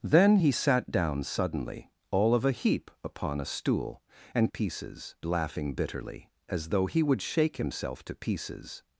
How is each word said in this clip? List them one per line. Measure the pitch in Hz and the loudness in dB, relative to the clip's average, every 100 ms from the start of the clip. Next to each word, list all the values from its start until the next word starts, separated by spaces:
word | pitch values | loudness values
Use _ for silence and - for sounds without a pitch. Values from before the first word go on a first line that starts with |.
Then | 101 151 202 | 6 6 8
he | 208 160 | 6 4
sat | - - 127 - | 4 2 2 2
down | 104 80 71 | 0 2 0
suddenly, | 71 - 92 78 58 53 - _ _ | -2 -2 -2 -2 -4 -8 -14 _ _
all | 98 110 | 2 4
of | 117 | 4
a | 131 | 2
heap, | 123 226 - - _ | 0 0 0 -4 _
upon | - - 78 71 | -12 -4 -2 -2
a | |
stool, | 67 - - 98 57 57 _ - - | -4 -4 0 0 -2 -10 _ -20 -6
and | 123 113 | 0 0
pieces | - 101 - 52 55 - - 82 | 0 -4 -4 -12 -12 -18 -8 -2
laughing | 87 80 78 73 | -2 -2 -2 -4
bitterly | 67 78 67 55 53 - _ - | -2 -4 -4 -8 -12 -16 _ -6
as | 87 80 | -6 0
though | 98 95 | 0 0
he | 165 | 0
would | 151 117 | 0 0
shake | - - 156 - | 0 0 0 0
himself | 73 - 67 65 | -4 -4 -6 -8
to | - | -10
pieces. | - - 92 - 50 58 - _ | -8 -4 -4 -6 -12 -12 -18 _